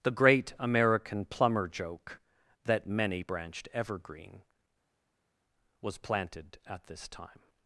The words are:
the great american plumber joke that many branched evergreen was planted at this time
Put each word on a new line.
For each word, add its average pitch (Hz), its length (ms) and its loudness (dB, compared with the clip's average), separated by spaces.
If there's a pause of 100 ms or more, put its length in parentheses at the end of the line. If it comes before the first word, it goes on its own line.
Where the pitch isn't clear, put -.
the 131 80 2
great 131 460 6
american 113 680 2
plumber 113 420 2
joke 85 540 -10 (420)
that 110 240 0
many 101 340 -2
branched 85 540 -10
evergreen 95 720 -10 (1400)
was 104 160 -6
planted 92 680 -6
at 92 200 -14
this - 200 -16
time - 320 -18 (260)